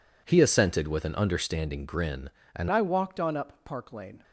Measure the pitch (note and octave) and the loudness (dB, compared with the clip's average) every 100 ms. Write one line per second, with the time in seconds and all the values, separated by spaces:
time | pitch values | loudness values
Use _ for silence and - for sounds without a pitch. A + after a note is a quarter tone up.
0 | _ _ - F3 C3+ - F#2+ F2 D2+ D#2 | _ _ 4 6 6 6 4 2 -2 -2
1 | D#2+ D#2+ G2+ F2 - D#2+ D#2 C#2+ C#2 E2+ | -2 0 0 0 -2 -2 -4 -6 -6 -4
2 | D#2+ C2 C2+ _ _ - - G#3+ G3 F#3 | -2 -4 -10 _ _ -6 0 0 0 -2
3 | F#3+ - E3 D3+ - _ - C3+ - A2+ | -2 -4 -4 -4 -8 _ -12 -12 -10 -14
4 | G2 - _ | -14 -18 _